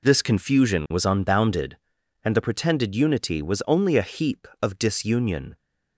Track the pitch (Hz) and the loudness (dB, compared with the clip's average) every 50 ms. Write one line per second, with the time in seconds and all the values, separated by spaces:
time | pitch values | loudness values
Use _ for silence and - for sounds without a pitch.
0 | - 135 139 - - - 110 92 - - 139 135 131 113 98 82 73 - 82 90 | 4 4 4 4 4 2 0 0 2 2 4 4 4 4 2 -2 -2 -2 -2 0
1 | - 95 98 98 92 95 95 101 110 110 92 85 67 65 - _ _ _ _ _ | 0 2 0 0 2 2 2 2 2 0 0 -2 -4 -6 -10 _ _ _ _ _
2 | _ _ _ _ _ 110 107 110 - 120 110 - - 170 165 143 120 101 95 110 | _ _ _ _ _ 0 0 0 0 -2 -6 -2 -2 -2 0 0 -2 -2 0 0
3 | 147 156 147 117 - - 85 78 73 80 101 98 - - 147 180 202 190 156 117 | 0 0 0 -2 -2 -4 -4 -4 -2 -4 -4 -4 0 0 0 0 2 2 2 0
4 | 95 - - - 165 143 - _ - - - _ - 104 95 _ - 110 - - | 0 -2 -6 -4 -4 -4 -4 _ -12 -20 -8 _ -6 -6 -2 _ -2 0 0 -2
5 | - 107 113 120 123 107 87 71 67 - - _ _ _ _ _ _ _ _ | -2 0 0 0 0 -2 -4 -4 -6 -12 -18 _ _ _ _ _ _ _ _